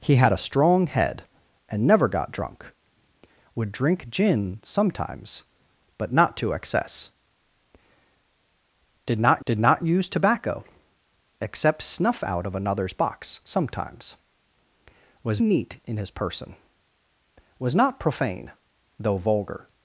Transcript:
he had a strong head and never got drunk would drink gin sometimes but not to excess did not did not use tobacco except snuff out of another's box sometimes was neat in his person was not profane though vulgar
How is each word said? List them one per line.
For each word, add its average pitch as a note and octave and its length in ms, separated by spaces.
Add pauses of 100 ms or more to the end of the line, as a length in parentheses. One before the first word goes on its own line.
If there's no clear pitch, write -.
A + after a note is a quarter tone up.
he C#3+ 140
had B2 180
a - 40
strong F3 500
head F2+ 380 (440)
and G#2+ 160
never E3+ 220
got F#2 240
drunk - 420 (800)
would G#2+ 180
drink C#3+ 380
gin A2+ 540
sometimes - 800 (560)
but G#2+ 120
not D#3 260
to F#2+ 180
excess - 560 (1900)
did A2+ 140
not B2 260
did A2+ 140
not B2+ 260
use F3 240
tobacco F#3 560 (800)
except D3+ 400
snuff - 400
out F2+ 240
of F#2 80
another's G2 400
box - 480
sometimes - 720 (1080)
was A2 160
neat G3+ 460
in A#2 100
his G2+ 160
person - 440 (1040)
was B2+ 160
not B3 240
profane G#2 540 (480)
though G#2 180
vulgar G2+ 520 (160)